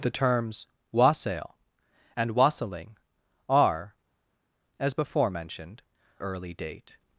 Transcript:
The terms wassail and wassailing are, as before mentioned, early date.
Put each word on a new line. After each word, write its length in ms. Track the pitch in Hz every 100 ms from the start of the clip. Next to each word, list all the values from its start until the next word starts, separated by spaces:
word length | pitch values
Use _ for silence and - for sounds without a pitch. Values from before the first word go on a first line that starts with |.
The 80 | 127
terms 560 | - 131 123 117 110 - _ _
wassail 680 | 113 127 156 - 85 - _ _ _ _ _ _
and 160 | - 117
wassailing 640 | 113 139 - 107 87 95 110 _ _ _ _ -
are, 480 | 139 117 80 101 _ _ _ _ _ _ _ _ _
as 160 | 139
before 380 | 139 147 156 113
mentioned, 500 | 90 82 - 82 110 _ _ _ _
early 360 | 95 95 90
date. 420 | 85 80 82 - - _